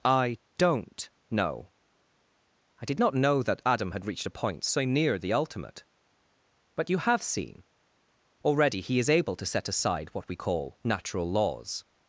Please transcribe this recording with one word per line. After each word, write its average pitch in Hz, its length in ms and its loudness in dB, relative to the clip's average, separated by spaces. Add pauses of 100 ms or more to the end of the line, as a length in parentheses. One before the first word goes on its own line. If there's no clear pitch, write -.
"I 127 360 2 (180)
don't 160 520 0 (200)
know. 82 420 -2 (1080)
I 123 60 -10
did 139 120 -2
not 220 160 2
know 135 300 4
that 101 220 0
Adam 110 260 2
had 92 160 -6
reached 101 200 -6
a 92 40 -4
point - 340 -4
so 135 220 0
near 131 320 2
the 95 160 -2
ultimate. 113 500 -4 (920)
But 165 140 -2
you 180 100 2
have 240 220 0
seen. - 420 -8 (800)
Already 147 360 4
he 127 200 2
is 123 100 2
able 151 260 2
to 92 100 -8
set - 220 -2
aside 87 460 -2
what 92 140 -8
we 90 80 -6
call 78 480 -2
natural 95 460 -2
laws." 87 540 -2 (240)